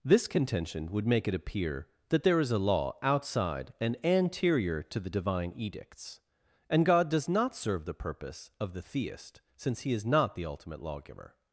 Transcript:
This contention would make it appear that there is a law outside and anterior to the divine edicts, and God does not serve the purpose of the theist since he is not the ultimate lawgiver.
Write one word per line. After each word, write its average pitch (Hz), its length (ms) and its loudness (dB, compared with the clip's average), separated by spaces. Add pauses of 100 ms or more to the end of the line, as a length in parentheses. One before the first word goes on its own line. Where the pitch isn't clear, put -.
This 196 240 4
contention 85 640 -2
would 104 140 0
make 117 220 2
it 95 80 0
appear 80 520 -4 (220)
that 160 140 2
there 175 160 6
is 131 120 0
a 113 60 2
law 95 460 2
outside 104 760 0
and 117 240 -2
anterior 165 760 2
to - 180 -6
the 92 120 -6
divine 90 480 0
edicts, - 640 -10 (480)
and 165 160 4
God 170 240 6
does 151 180 0
not 214 260 0
serve 92 320 -2
the 85 80 -4
purpose - 580 -8 (100)
of 95 120 -4
the 90 80 -8
theist - 600 -8 (160)
since 123 240 -4
he 139 100 -2
is 107 140 -2
not 131 300 2
the 87 100 -4
ultimate 76 360 -10
lawgiver. 69 540 -10 (180)